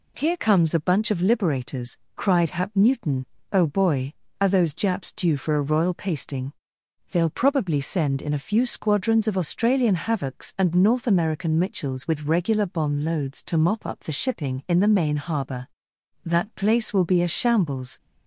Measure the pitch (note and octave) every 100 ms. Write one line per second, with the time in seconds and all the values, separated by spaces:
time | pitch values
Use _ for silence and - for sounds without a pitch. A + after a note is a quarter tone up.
0 | _ - D#4 F4 A3 F#3+ E3 D#3+ - G3
1 | G#3+ F3+ F#3 A3+ F3+ C3+ - B2+ B2 -
2 | _ - - F3+ E3 E3+ G3 G3 G#3+ C4
3 | D3+ C3 C3 - _ F#3+ D#3+ G3 F#3+ C#3
4 | C3 - - _ G3 F#3 E3 - G3 F#3
5 | - - F3 C#3+ - D3+ C#3+ D#3 F3 F3
6 | G3 D3 - C3+ C3 _ _ _ _ _
7 | _ F3 E3 - C4+ C4+ F3+ D3 - F#3
8 | D3 C#3 - D3 - G#3+ B3 - A3 G#3
9 | A3 A3+ G#3+ F#3+ E3+ - A3+ C4 A#3+ F3
10 | - A3+ C3+ - - - F#3 F3 G3 A#3+
11 | B3 F#3 D#3+ D#3 D#3+ D#3+ F#3 - C#3 C3
12 | - D3+ D3 E3+ F3 G#3+ F#3+ E3+ D3+ D3
13 | D3+ E3 C#3 - - D#3+ D#3+ A3 - -
14 | - D3 - - C#3 C3 - F3 G#3 G3+
15 | D3+ D3 D#3 D3+ C3+ B2+ C3 _ _ _
16 | _ _ E3 E3+ G3 - G3+ A#3 - G3
17 | E3+ F3+ F3 - A#3+ A#3 D3 C3+ B2+ -
18 | _ _